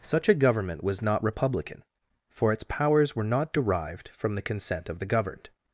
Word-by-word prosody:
Such 160 +8 0
a 215 - +9
government 110 - +2
was 95 0 -2
not 105 0 +1
republican, 125 +4 -2 0.5
for 110 -2 +1
its 110 - -3
powers 150 0 +2
were 110 - -2
not 130 +9 -1
derived 90 - -1
from 110 -2 -3
the 100 - -4
consent 95 -5 -3
of 85 - -7
the 95 - -6
governed. 110 +2 -2
110 Hz, 190 wpm, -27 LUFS, 95-135 Hz, 0.5 s, a